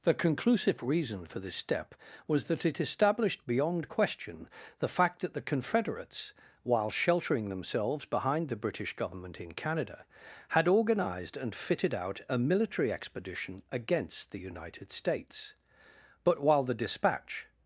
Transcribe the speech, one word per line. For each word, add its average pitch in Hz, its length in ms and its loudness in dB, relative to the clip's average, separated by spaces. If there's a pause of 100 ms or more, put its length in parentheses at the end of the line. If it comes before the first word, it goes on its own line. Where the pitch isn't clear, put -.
The 165 120 6
conclusive 185 640 2
reason 117 460 -2
for - 120 -8
this 92 160 -6
step - 400 -4 (320)
was 147 220 2
that 165 160 -2
it 160 160 0
established 208 680 2
beyond 151 440 0
question 85 600 -2 (300)
the - 120 -2
fact - 340 2
that 170 100 -6
the 139 80 -6
Confederates, 135 920 -2 (280)
while 110 280 2
sheltering 147 580 2
themselves 110 560 -2
behind 139 440 0
the 107 140 -4
British 104 320 -4
Government 92 460 -8
in 85 120 -10
Canada, 156 520 -4 (440)
had 160 180 6
organized 185 680 4
and 131 200 -4
fitted - 400 0
out 95 340 -4
a 131 80 2
military 151 560 2
expedition 92 760 -8
against 120 600 -2
the 101 60 -8
United 87 520 -10
States. - 640 -4 (680)
But 175 180 4
while 143 220 6
the 123 120 2
dispatch - 720 -2 (200)